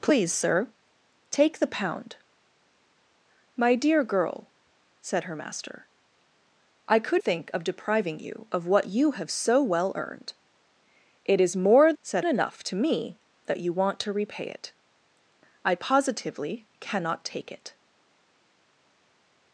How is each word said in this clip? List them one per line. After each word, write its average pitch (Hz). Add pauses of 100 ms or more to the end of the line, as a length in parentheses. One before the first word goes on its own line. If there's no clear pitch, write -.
Please, 226
sir, 170 (560)
take 311
the 302
pound." - (1400)
"My 240
dear 294
girl," 196 (480)
said -
her 170
master, - (1000)
"I 220
could 226
think 170
of 170
depriving 180
you -
of 175
what 190
you 262
have 175
so 254
well 180
earned. - (920)
It 196
is 185
more 240
said 208
enough 262
to -
me 220 (260)
that -
you 175
want 190
to 208
repay 208
it. - (920)
I 185
positively 226 (120)
cannot 165
take -
it." - (1800)